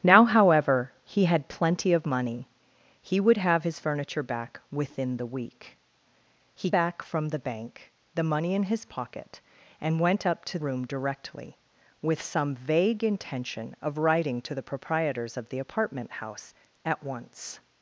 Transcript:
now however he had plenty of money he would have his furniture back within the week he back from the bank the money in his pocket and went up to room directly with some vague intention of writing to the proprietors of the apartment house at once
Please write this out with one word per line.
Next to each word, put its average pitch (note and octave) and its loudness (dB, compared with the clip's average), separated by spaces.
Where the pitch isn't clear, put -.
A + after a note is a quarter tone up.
now F#3+ 10
however D#3 4
he G3+ 2
had E3 2
plenty F3 0
of D#3+ 2
money B2 -4
he F#3 0
would A3+ 4
have F3 0
his E3 -4
furniture D3 -4
back A#2+ -8
within C3+ -4
the A#2+ -6
week - -10
he F3+ -4
back E3+ 0
from D#3 -4
the D3 -4
bank A#2 -10
the E3+ 0
money D#3+ 0
in G3+ 0
his A3 -4
pocket - -12
and D#3+ 0
went F3+ 2
up F3 0
to - -6
room C3+ -4
directly C3+ -6
with D#3 0
some C#3+ -2
vague E3+ 0
intention C3 -6
of D3 -4
writing D#3 2
to - -10
the C3 -6
proprietors C#3 -4
of A2+ -10
the C3 -6
apartment C#3 -6
house - -12
at D#3+ -4
once - -12